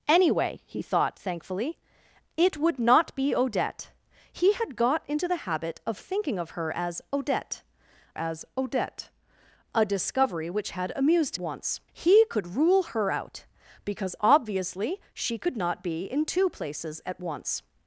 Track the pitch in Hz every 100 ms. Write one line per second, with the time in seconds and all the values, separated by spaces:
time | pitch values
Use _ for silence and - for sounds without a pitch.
0 | - 339 349 175 127 - _ 214 - 175
1 | 143 - 196 170 - 185 269 - _ _
2 | _ _ _ - 359 302 320 262 233 269
3 | - - 269 262 254 196 131 - - _
4 | _ _ _ - 359 403 427 226 240 311
5 | - 294 349 349 - 160 160 - - 208
6 | - 403 269 190 165 - 160 - 175 170
7 | _ 285 269 208 - - _ _ _ _
8 | _ - 165 160 - - 254 262 156 -
9 | - _ _ _ _ _ _ 226 214 196
10 | - 262 262 170 165 196 202 185 185 -
11 | 277 339 285 - 175 135 - - _ -
12 | 339 415 440 220 175 190 330 381 - 226
13 | 196 147 - - - _ - - - 196
14 | 190 - 208 294 214 190 180 180 233 381
15 | _ - - 233 349 240 175 - 180 160
16 | 190 285 302 359 381 - 156 151 160 156
17 | - 185 180 135 - - _ _